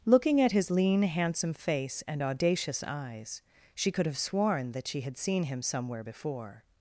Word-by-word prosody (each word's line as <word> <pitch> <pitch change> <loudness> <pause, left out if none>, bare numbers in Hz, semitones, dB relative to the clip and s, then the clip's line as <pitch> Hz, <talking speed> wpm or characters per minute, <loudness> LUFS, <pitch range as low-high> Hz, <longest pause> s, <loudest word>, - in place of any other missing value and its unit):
Looking 255 +5 +6
at 250 -2 +6
his 195 -3 +2
lean, 190 +2 +4
handsome 170 -2 0
face 140 -5 -3
and 150 -2 -4
audacious 145 0 0
eyes 125 -7 -8 0.3
she 195 - 0
could 180 -2 0
have 145 -4 -3
sworn 195 - 0
that 130 0 -7
she 145 - -3
had 130 -1 -8
seen 190 0 0
him 135 -4 -5
somewhere 125 -3 -3
before. 115 -2 -9
150 Hz, 175 wpm, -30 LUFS, 130-185 Hz, 0.3 s, Looking